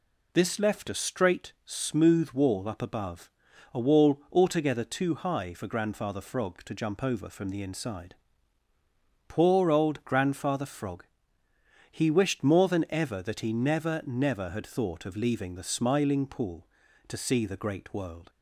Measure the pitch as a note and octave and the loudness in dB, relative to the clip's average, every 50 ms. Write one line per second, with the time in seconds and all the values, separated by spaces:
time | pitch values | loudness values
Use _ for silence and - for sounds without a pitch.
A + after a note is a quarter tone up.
0 | _ _ _ _ _ _ _ D#3+ F3+ F3+ - - G3+ G#3 F#3+ - - - G2+ - | _ _ _ _ _ _ _ 2 2 2 0 0 0 0 0 -2 -8 -8 -6 -6
1 | - - - - F#3 F3+ F3+ - - - _ _ _ - - - - - - D3+ | -6 -6 0 2 4 4 4 0 -6 -18 _ _ _ -12 -10 -8 -8 -2 2 4
2 | D#3+ E3 E3+ E3 D#3+ - B2 C3 C#3+ C3+ G#2+ F#2+ F#2+ A2 G#2 _ B2 G#2 - A2+ | 6 6 6 4 2 -2 0 2 2 2 2 0 -4 -8 -6 _ -8 -6 -6 -6
3 | G2+ F2+ F2 - - _ _ _ _ _ _ - - _ - B2+ A#2 C3+ D3+ D3+ | -6 -6 -10 -12 -18 _ _ _ _ _ _ -20 -20 _ -6 -2 2 6 8 8
4 | D3+ D3 C#3 C#3 _ _ - F3+ F#3 F3 - F3 D3 C#3+ B2 A#2 A2 _ - - | 8 6 4 2 _ _ 2 4 4 4 2 0 0 0 -2 -2 -4 _ -4 -4
5 | F#3 F3 D3 - - F#3 E3+ A#2 F#2+ F2+ F2 - - G2+ - A#2 G#2+ G#2+ G2+ - | -2 -2 -2 -2 -4 -4 -4 -4 -6 -8 -10 -10 -10 -6 -4 -4 -4 -4 -4 -4
6 | A2+ G2+ G2 G2 - - - C3 A2 F#2 E2+ - - - G#2+ - A#2+ G#2+ G2+ - | -6 -6 -6 -8 -10 -6 -6 -4 -4 -4 -8 -12 -14 -14 -8 -6 -6 -6 -6 -4
7 | C3+ C3 B2 G#2 - F#2 - - G#2+ F#2+ F#2+ G2+ G2 F#2+ F#2 - - B2 G#2 F2 | -4 -4 -4 -4 -6 -14 -10 -8 -8 -6 -6 -6 -8 -8 -10 -8 -8 -8 -8 -10
8 | F2 F2+ - _ _ _ _ _ _ _ _ _ _ _ _ _ _ _ _ _ | -12 -16 -20 _ _ _ _ _ _ _ _ _ _ _ _ _ _ _ _ _
9 | _ _ _ _ _ _ - D#3 E3 F3+ F#3 F#3+ F#3 E3+ D3+ D3+ D#3 D#3 D3 - | _ _ _ _ _ _ 2 4 6 6 6 4 4 4 4 4 4 2 0 -4
10 | _ - C3+ C3 C3+ C#3 C3+ - - C#3+ C#3 C3+ C#3+ C3+ - - - F#2+ F2+ F2 | _ 0 2 2 2 2 0 -2 -2 -2 -2 -2 -6 -10 -10 -10 -10 -10 -10 -12
11 | - _ _ _ _ _ _ _ _ _ _ _ _ _ _ _ _ _ _ - | -16 _ _ _ _ _ _ _ _ _ _ _ _ _ _ _ _ _ _ 0
12 | D#3+ D#3+ D3+ F#3 G3 - - _ - C3+ D#3 F3 F#3+ F3+ F3+ E3+ D#3 - D#3 D#3 | 0 4 4 4 2 2 0 _ 4 6 6 6 6 4 2 0 0 0 -2 -4
13 | E3 B2 G#2+ F#2+ F#2 A2+ G#2+ - - A2+ A2 A#2 B2 C#3+ D#3 D#3+ D#3 E3 D#3+ D#3+ | -2 -4 -4 -6 -6 -6 -6 -4 -2 -2 0 0 0 0 0 0 -2 -4 -4 -4
14 | - C#3+ A#2+ B2 C#3 C#3+ A#2+ G2 F#2+ F2 E2+ G#2+ G2 - - - A#2 F#2 E2 - | -6 -6 -2 0 0 0 0 -2 -4 -6 -6 -8 -10 -8 -4 -4 -4 -4 -4 -6
15 | - G2+ F2+ G#2+ A#2 B2 A#2 - G2 F2+ F2 F#2 F#2 - - - A#2+ A#2+ C3+ D3 | -10 -10 -6 -2 -2 -2 -2 -2 -6 -10 -10 -10 -8 -8 -4 -2 0 2 2 2
16 | D3 C#3+ C#3+ C#3 C#3 C3+ - - B2 F#2 E2+ D#2+ _ _ _ _ _ _ _ _ | 2 2 0 0 -2 -4 -4 -6 -6 -6 -6 -12 _ _ _ _ _ _ _ _
17 | _ - - A2 - - C#3 A#2+ A2 F#2+ G2 F#2 - G#2 G2 F#2 _ - - G#2 | _ -12 -12 -10 -4 -2 0 0 0 -2 -6 -6 -6 -6 -6 -8 _ -10 -10 -8
18 | F#2+ F2 E2 E2+ E2+ - _ _ | -8 -8 -12 -16 -18 -20 _ _